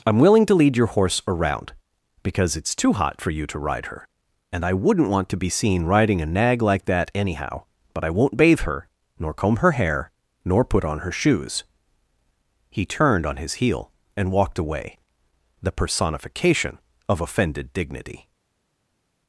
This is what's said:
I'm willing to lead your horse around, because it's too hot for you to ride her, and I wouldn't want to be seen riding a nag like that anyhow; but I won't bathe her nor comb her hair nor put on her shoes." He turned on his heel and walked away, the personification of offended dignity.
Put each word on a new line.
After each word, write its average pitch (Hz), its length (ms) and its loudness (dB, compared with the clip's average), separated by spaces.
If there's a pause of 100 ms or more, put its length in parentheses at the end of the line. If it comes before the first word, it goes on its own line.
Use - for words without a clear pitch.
I'm 107 140 2
willing 208 300 8
to 208 80 4
lead 143 200 4
your 120 120 4
horse 95 400 0
around, 82 460 -2 (500)
because 90 320 0
it's - 180 -6
too 262 200 0
hot 76 280 -4
for - 80 -2
you 78 160 -4
to 73 140 -10
ride 69 280 -4
her, - 200 -16 (440)
and 85 140 -4
I 90 80 0
wouldn't 131 380 2
want 98 180 0
to 101 80 -4
be 90 120 -2
seen 92 340 0
riding 101 380 2
a 78 40 -2
nag 117 380 0
like 98 220 0
that 90 280 -2
anyhow; 80 520 -6 (280)
but 76 100 -6
I 80 60 -2
won't 101 260 0
bathe 160 260 4
her 71 260 -6 (320)
nor 80 120 -6
comb 107 260 0
her 170 160 2
hair 82 360 -2 (340)
nor 98 220 2
put 92 180 0
on 76 220 -6
her 90 60 -4
shoes." 92 540 -2 (1040)
He 104 120 -4
turned 98 440 0
on 69 100 -4
his - 240 -8
heel 82 300 -2 (260)
and 95 140 -2
walked 95 260 0
away, 78 400 -6 (640)
the 92 100 -2
personification - 1080 -2 (280)
of 87 140 0
offended 73 500 -2
dignity. - 560 -10 (1000)